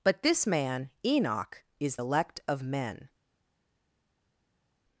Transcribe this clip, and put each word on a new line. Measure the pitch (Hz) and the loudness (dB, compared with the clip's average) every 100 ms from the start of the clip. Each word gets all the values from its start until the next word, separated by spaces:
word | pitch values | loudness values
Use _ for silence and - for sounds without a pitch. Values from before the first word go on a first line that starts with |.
But | 196 185 | 2 2
this | 302 330 220 | 2 2 2
man | 160 135 127 135 _ | 0 0 -4 -6 _
Enoch | 233 285 151 107 - - _ _ | 2 2 2 0 -4 -12 _ _
is | 147 | -4
elect | 127 123 147 170 - - | -2 0 0 0 -6 -4
of | 139 | -4
men. | 131 139 120 95 - _ _ _ _ _ _ _ _ _ _ _ _ _ _ _ _ _ _ _ | -2 -4 -4 -8 -16 _ _ _ _ _ _ _ _ _ _ _ _ _ _ _ _ _ _ _